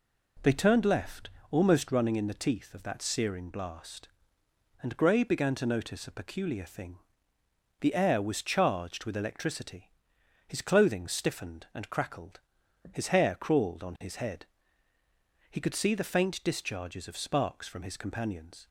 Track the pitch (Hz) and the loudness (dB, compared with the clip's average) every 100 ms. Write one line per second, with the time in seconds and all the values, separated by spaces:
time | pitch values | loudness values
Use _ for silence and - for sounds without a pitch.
0 | _ _ _ - 139 135 202 233 202 160 | _ _ _ 2 2 6 6 6 4 2
1 | - - - - - 147 190 160 - 127 | -2 -12 -16 -20 0 4 6 6 6 2
2 | 117 110 104 101 - 104 - 95 101 - | 2 2 -2 0 -2 -2 -6 -10 -8 -6
3 | - - 107 92 87 98 90 82 - - | -4 0 0 -2 -8 -6 -8 -8 -16 -18
4 | - _ _ _ _ _ _ _ 127 - | -20 _ _ _ _ _ _ _ -8 2
5 | 160 226 240 175 139 131 120 117 - 98 | 4 4 2 2 0 0 0 0 -4 -10
6 | - - - - 190 107 87 - 90 90 | -10 -12 -10 -6 -4 -4 -8 -12 -14 -14
7 | _ _ _ _ _ _ _ _ 147 165 | _ _ _ _ _ _ _ _ 0 2
8 | 190 113 101 98 - - 170 92 87 - | 2 2 0 -4 -2 2 2 2 -6 -8
9 | - 104 107 - 160 - - 90 _ _ | -6 -4 -4 -4 -6 -6 -12 -14 _ _
10 | _ _ _ _ _ 135 - 196 202 98 | _ _ _ _ _ -10 4 6 6 2
11 | 87 - 160 - 87 82 - - 104 - | -4 -2 -2 -4 -12 -12 -14 -12 -6 -4
12 | 135 - 85 - _ _ _ _ - - | -4 -8 -16 -20 _ _ _ _ -12 -8
13 | - 185 131 87 - 151 98 85 92 87 | 2 4 4 0 2 2 2 -4 -10 -8
14 | 92 - 120 82 - _ _ _ _ _ | -10 -6 -8 -8 -16 _ _ _ _ _
15 | _ _ _ _ _ - 160 - 202 208 | _ _ _ _ _ -4 -4 0 0 0
16 | 165 180 185 - 180 - - 98 90 95 | 0 2 2 0 -4 -4 -6 -6 -8 -10
17 | 95 - - 147 104 - - 90 92 - | -10 -10 0 2 0 -4 -12 -10 -10 -8
18 | 98 117 113 87 80 - - | -6 -4 -4 -6 -12 -20 -20